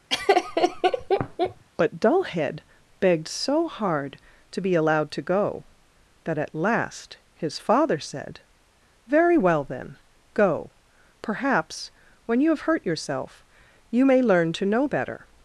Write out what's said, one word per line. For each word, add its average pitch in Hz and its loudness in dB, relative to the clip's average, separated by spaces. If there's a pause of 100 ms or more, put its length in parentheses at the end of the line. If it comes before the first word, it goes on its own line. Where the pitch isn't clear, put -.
(1800)
But 165 0
Dullhead 214 0 (380)
begged 170 2
so 311 -2
hard 156 -4 (340)
to 196 -6
be 185 0
allowed 156 2
to 156 -8
go 180 -2 (600)
that 160 -4
at - -6
last 185 -4 (160)
his - -8
father 233 0
said: - -12 (680)
'Very 339 4
well, 170 4
then, 131 -10 (340)
go. 180 0 (500)
Perhaps 214 -2 (320)
when 233 0
you 302 4
have 311 0
hurt - -2
yourself, - -6 (460)
you 247 4
may 262 6
learn 175 4
to - -4
know 226 2
better. 120 -4 (180)